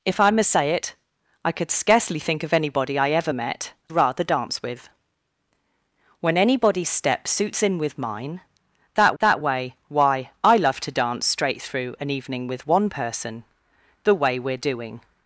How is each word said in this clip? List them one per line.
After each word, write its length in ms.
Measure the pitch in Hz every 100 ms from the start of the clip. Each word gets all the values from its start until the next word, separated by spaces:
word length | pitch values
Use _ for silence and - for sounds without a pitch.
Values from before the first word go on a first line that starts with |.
If 140 | - 185
I 120 | 202
must 180 | 220 208
say 220 | 180 143
it, 240 | 165 - - _ _ _ _
I 60 | 170
could 200 | - 165
scarcely 480 | - - 226 - 160
think 240 | - 156
of 100 | 151
anybody 440 | 160 151 139 131 139
I 140 | 139
EVER 220 | 160 160
met 420 | 127 120 - - _ _
Rather 320 | 165 135 127
dance 360 | 175 151 - -
with. 280 | 120 120 - _ _ _ _ _ _ _ _ _ _ _ _ _
When 160 | 170 170
anybody's 540 | 214 262 220 185 170
step 380 | - 147 123 -
suits 340 | - 202 -
in 160 | 202 180
with 180 | 151 -
mine, 440 | 120 104 135 175 _ _ _ _ _
that 220 | - 208 -
that 220 | 214 165
way, 360 | 147 131 127 _ _
why, 440 | 147 139 135 127 _
I 140 | 202 226
LOVE 240 | 147 -
to 100 | -
dance 360 | 131 120 120 -
straight 340 | - 143 -
through 320 | - 135 127 -
an 100 | 143
evening 380 | 139 - 131 123
with 180 | 127 143
one 240 | 175 208
person, 540 | 143 117 - 117 113 - _ _ _ _ _
the 140 | - 196
way 240 | 139 127
we're 300 | 127 127 147
doing." 320 | 120 117 117 _ _